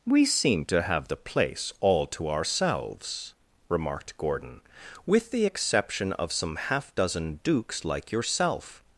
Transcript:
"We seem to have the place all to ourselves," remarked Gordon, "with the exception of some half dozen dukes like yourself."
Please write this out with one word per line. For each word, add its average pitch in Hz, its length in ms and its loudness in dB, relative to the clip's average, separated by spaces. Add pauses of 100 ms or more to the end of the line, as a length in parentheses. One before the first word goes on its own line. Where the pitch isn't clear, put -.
"We 285 200 8
seem 104 400 2
to 87 160 2
have 82 280 0
the 73 60 -2
place - 640 -2
all 87 280 4
to - 200 -6
ourselves," 76 1080 -4 (340)
remarked 78 480 -2
Gordon, 65 440 -4 (440)
"with 214 240 2
the 226 160 0
exception 104 720 0
of - 180 -4
some 80 240 -4
half - 400 -4
dozen 82 480 0
dukes - 400 0
like 73 300 -4
yourself." - 680 -2 (160)